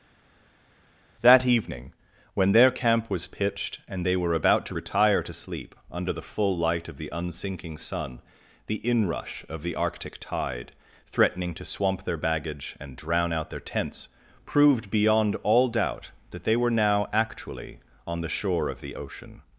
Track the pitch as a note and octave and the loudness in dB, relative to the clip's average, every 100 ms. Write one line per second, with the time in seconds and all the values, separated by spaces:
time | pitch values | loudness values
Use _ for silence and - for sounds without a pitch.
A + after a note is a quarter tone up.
0 | _ _ _ _ _ _ _ _ _ _ | _ _ _ _ _ _ _ _ _ _
1 | _ _ A#2+ B2+ B2+ A#2+ F2+ B1 C2 _ | _ _ 8 8 6 2 0 -8 -10 _
2 | _ _ _ - F#2+ G#2+ B2+ B2 A#2 A#2 | _ _ _ 2 6 8 6 4 2 2
3 | A2 F#2 - - G2+ - - - - F#2+ | 0 -4 -4 -2 -2 -2 -10 -10 -8 -2
4 | F2+ F#2 F2 E2 F2+ G#2 - E2+ - G2+ | 0 0 2 2 4 2 0 -8 -4 2
5 | G#2+ G2 E2+ E2 - E2 A#1+ - - E2+ | 4 2 -2 -8 -6 -8 -8 -18 -12 -6
6 | F2+ E2 - - G2+ F2+ E2 E2+ E2+ D2 | -4 -4 -6 -2 0 2 0 0 -6 -10
7 | D#2 E2 F2 - G2 F#2 E2 D#2 - F#2 | -6 -4 -4 -4 -4 -6 -8 -6 -6 -4
8 | D2 B1 _ _ _ _ - A2 A#2 A#2+ | -6 -10 _ _ _ _ -6 -4 0 2
9 | G2 C2 - - - D#2+ E2 - E2+ - | 2 -2 -6 -14 -10 -6 -4 -2 -2 -2
10 | - - - E2+ D2 B1 B1 - _ _ | -12 -12 -6 -4 -4 -6 -10 -18 _ _
11 | _ - G2+ F2+ F2 E2+ E2 - G2 F#2 | _ 2 2 2 -4 -4 -6 0 0 0
12 | - D#2+ E2 D#2+ D2+ D2 - - C#2+ B1+ | -4 -2 -2 -2 -4 -8 -10 -12 -12 -10
13 | D#2 E2+ E2+ E2 D#2 D2 - A2+ D#2 - | -2 0 0 -2 -4 -8 -4 -4 -4 -6
14 | - _ _ - - C#3+ D3 B2 G2 G#2+ | -10 _ _ -20 -2 4 6 4 0 2
15 | G#2 A2 G#2+ G2+ G#2 A#2 C3 A2+ D#2+ A1+ | 4 4 2 0 2 4 4 0 -2 -2
16 | - - - F2+ A2 A#2 A#2+ A2+ G#2 G#2 | -12 -20 -14 -6 0 2 2 2 2 2
17 | G#2 G#2+ A2+ - - C2 A1+ A1 _ _ | 2 0 -2 -6 -10 -10 -10 -14 _ _
18 | - E2+ D#2+ - G2+ F2 D2 C2 C#2+ A#1 | -6 -4 -4 -2 0 0 0 -4 -8 -8
19 | C#2+ - A1 G#1+ - | -8 -10 -14 -16 -20